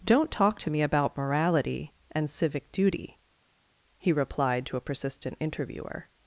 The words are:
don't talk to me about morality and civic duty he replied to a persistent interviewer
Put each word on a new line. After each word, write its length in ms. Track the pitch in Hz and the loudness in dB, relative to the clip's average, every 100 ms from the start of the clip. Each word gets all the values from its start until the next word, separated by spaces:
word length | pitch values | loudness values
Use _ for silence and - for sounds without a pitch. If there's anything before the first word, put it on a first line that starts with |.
don't 280 | - 247 320 | 4 4 4
talk 260 | - 208 214 | 2 2 2
to 120 | - | -4
me 100 | 151 | 0
about 380 | 147 147 139 - | 2 2 0 -2
morality 760 | 139 147 165 160 127 127 147 _ _ | -2 2 2 2 0 -4 -8 _ _
and 180 | 156 151 | -4 -2
civic 420 | - 160 147 _ | 0 -2 -2 _
duty 480 | - 190 - - _ _ _ _ _ _ _ _ _ | 0 2 0 -10 _ _ _ _ _ _ _ _ _
he 120 | 190 | 0
replied 560 | 147 135 - 135 123 | 2 0 0 2 2
to 140 | 131 131 | -2 -6
a 80 | - | -4
persistent 500 | 139 135 - - - | -4 -4 -6 -8 -4
interviewer 680 | 156 - 143 - - - - _ | -4 -4 -6 -6 -8 -10 -14 _